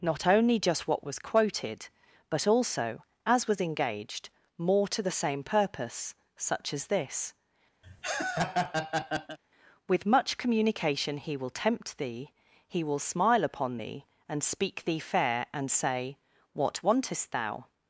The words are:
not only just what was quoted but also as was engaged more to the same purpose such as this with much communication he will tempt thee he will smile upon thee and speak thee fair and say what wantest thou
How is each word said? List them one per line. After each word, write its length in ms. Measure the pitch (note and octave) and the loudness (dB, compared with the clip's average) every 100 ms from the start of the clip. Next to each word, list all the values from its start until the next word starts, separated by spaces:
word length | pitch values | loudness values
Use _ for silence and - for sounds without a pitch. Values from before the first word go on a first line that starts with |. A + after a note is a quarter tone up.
not 240 | E3+ D3 | 0 2
only 320 | F3+ G#3 A#3 A3+ | 6 6 6 4
just 300 | F3+ D#3 - | 2 0 0
what 160 | D3+ | -2
was 160 | C#3+ - | -2 -10
quoted 680 | - A3 G#3+ - A2+ G#2+ - _ _ _ _ | 2 4 4 0 -6 -8 -14 _ _ _ _
but 180 | D3+ G#3 | 0 4
also 560 | A#3 A#3 - A#2 B2+ _ _ | 4 4 0 -2 -4 _ _
as 220 | A3+ B3 A#3 | 0 2 2
was 140 | G3+ | 0
engaged 680 | F3 D3+ C3+ G#2 A2 - - _ _ - | 0 0 -2 -2 -8 -12 -12 _ _ -4
more 300 | E3+ G3+ G3+ | 2 2 2
to 160 | - | -2
the 140 | F#3 - | -2 -2
same 260 | D#3+ C#3 | -2 -4
purpose 720 | C#3 G#3+ G3 - A#2+ - - - _ | 0 2 2 -2 -6 -6 -12 -14 _
such 380 | _ - - - | _ -4 -4 -2
as 140 | C#3+ - | -6 -2
this 480 | G3+ C#3+ - - _ _ _ _ _ - - - - F#5 F5+ - F3+ F3+ D#3 D#3 D#3+ - D3+ - D#3 _ _ _ _ - | -2 -2 -6 -8 _ _ _ _ _ -20 -12 -6 -4 -2 -2 0 0 0 -4 -2 -4 -2 -6 -6 -16 _ _ _ _ 0
with 200 | F#3 G3 | 0 4
much 320 | B3+ - - | 2 2 -2
communication 800 | B3 A3 A3 G#3+ D#3+ C#3 - C#3+ | 2 4 4 2 0 0 -2 -4
he 180 | - C#3 | -6 -4
will 140 | B2+ | -6
tempt 480 | - G#3+ - - - | 0 0 0 -6 -6
thee 340 | C3 A#2 D3 _ _ _ _ | -6 -6 -12 _ _ _ _
he 160 | F3+ | -2
will 160 | D#3 C#3+ | 0 -2
smile 440 | - F3+ G3+ A#3+ | -2 2 4 4
upon 360 | D3 - B2+ A#2+ | 2 0 -4 -4
thee 280 | G#2+ A#2+ - _ - | -8 -10 -14 _ -6
and 140 | D3+ | -4
speak 420 | - - G3 - | -4 -2 -4 -2
thee 140 | - D#3+ | -4 -4
fair 480 | - F#3+ C3+ A#2 - | 0 0 2 0 -4
and 160 | D3 C3+ | -6 -2
say 480 | - C#3+ B2+ B2+ C#3 _ _ _ | 0 0 -2 -6 -10 _ _ _
what 300 | D#3 C#3 - | -2 -2 0
wantest 480 | F#3+ B3+ - E3+ - | 2 2 0 -6 -4
thou 340 | B2+ G#2+ A#2 - _ | -4 -4 -8 -12 _